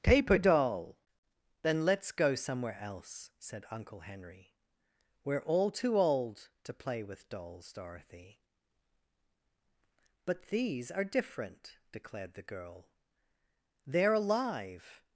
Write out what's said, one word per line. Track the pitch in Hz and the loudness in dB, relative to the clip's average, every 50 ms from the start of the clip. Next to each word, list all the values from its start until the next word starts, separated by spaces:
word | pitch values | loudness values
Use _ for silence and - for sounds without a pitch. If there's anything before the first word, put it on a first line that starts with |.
| - | 8
"Paper | - 247 285 269 - 202 - | 8 8 8 8 6 4 6
doll! | 175 196 165 151 135 123 107 90 85 - - _ _ _ _ _ _ _ _ _ _ _ _ _ | 8 6 6 6 6 2 0 -4 -6 -10 -16 _ _ _ _ _ _ _ _ _ _ _ _ _
Then | - 160 156 160 160 | 0 0 2 2 4
let's | 180 196 196 - - | 2 2 2 -2 -12
go | - - 165 143 135 | -2 2 2 2 2
somewhere | 127 - - 131 123 123 113 104 98 | 0 -2 -4 -4 -4 -4 -4 -6 -8
else," | 104 104 98 92 - - - - - - _ _ | -10 -10 -10 -10 -12 -16 -16 -16 -18 -20 _ _
said | - - - 107 - - | -14 -12 -12 -12 -10 -10
Uncle | 113 113 104 - 110 95 | -10 -10 -10 -12 -14 -14
Henry. | 80 98 98 98 90 87 92 92 95 _ _ _ _ _ _ _ _ _ _ _ _ _ _ _ _ | -14 -14 -14 -14 -14 -16 -16 -18 -20 _ _ _ _ _ _ _ _ _ _ _ _ _ _ _ _
"We're | 143 143 139 - | -4 -4 -2 0
all | 156 160 180 196 208 | 2 2 2 2 2
too | 202 - - 247 226 | 0 -2 -2 2 4
old | 202 185 160 143 131 123 113 107 - - - _ _ _ | 4 6 6 4 2 0 -4 -8 -14 -20 -20 _ _ _
to | - 127 | -14 -14
play | _ - 135 123 117 104 | _ -6 -6 -4 -4 -6
with | 98 98 - - _ | -8 -10 -14 -12 _
dolls, | 117 98 87 87 87 87 85 - | -10 -10 -10 -12 -14 -14 -16 -14
Dorothy." | - 104 92 87 87 87 - _ 90 87 87 95 104 _ _ _ _ _ _ _ _ _ _ _ _ _ _ _ _ _ _ _ _ _ _ _ _ _ _ _ _ _ _ _ _ _ _ _ _ _ _ | -14 -12 -12 -12 -12 -14 -16 _ -20 -20 -20 -20 -20 _ _ _ _ _ _ _ _ _ _ _ _ _ _ _ _ _ _ _ _ _ _ _ _ _ _ _ _ _ _ _ _ _ _ _ _ _ _
"But | 180 175 180 - | -4 -4 -4 -4
these | - 196 226 254 226 147 123 120 - | -4 -2 -2 0 -2 -2 -4 -6 -6
are | 170 190 196 | -4 -4 -4
different," | 196 - 262 - - - - 113 92 90 _ - - - _ _ _ | 0 0 -2 -2 -2 -8 -8 -8 -8 -10 _ -20 -20 -20 _ _ _
declared | - 110 - - - 104 95 90 90 | -16 -14 -14 -10 -10 -10 -10 -10 -12
the | 101 | -16
girl. | 92 - 104 92 87 87 87 92 92 _ _ _ _ _ _ _ _ _ _ _ _ _ _ _ _ _ _ _ _ | -12 -10 -10 -10 -10 -12 -14 -18 -20 _ _ _ _ _ _ _ _ _ _ _ _ _ _ _ _ _ _ _ _
"They're | 139 131 175 190 208 220 | -2 0 2 4 4 4
alive." | 214 208 202 214 233 262 247 185 120 98 95 92 87 - - - - _ _ _ | 2 2 2 2 2 2 -2 -2 -4 -6 -8 -12 -14 -18 -20 -20 -20 _ _ _